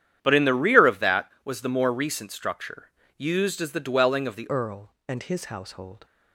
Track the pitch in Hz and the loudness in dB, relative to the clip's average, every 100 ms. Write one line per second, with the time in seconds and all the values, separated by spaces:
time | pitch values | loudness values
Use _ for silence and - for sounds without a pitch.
0 | _ _ 135 143 139 127 175 254 147 95 | _ _ 2 4 4 2 6 8 6 4
1 | 101 95 - _ - 123 127 127 127 123 | 2 2 -2 _ -10 -6 -4 0 0 0
2 | 147 - 104 - 101 90 - - - _ | -4 -6 -10 -8 -8 -8 -12 -16 -20 _
3 | _ _ 143 180 196 180 160 160 135 127 | _ _ -4 -2 -2 -4 -6 -6 0 4
4 | 127 135 131 107 117 139 113 101 104 _ | 4 2 -4 -8 -6 -4 -4 -8 -16 _
5 | - 123 - 180 - 101 95 - 92 95 | -8 -8 -6 -8 -6 -12 -12 -14 -16 -16
6 | - _ _ | -20 _ _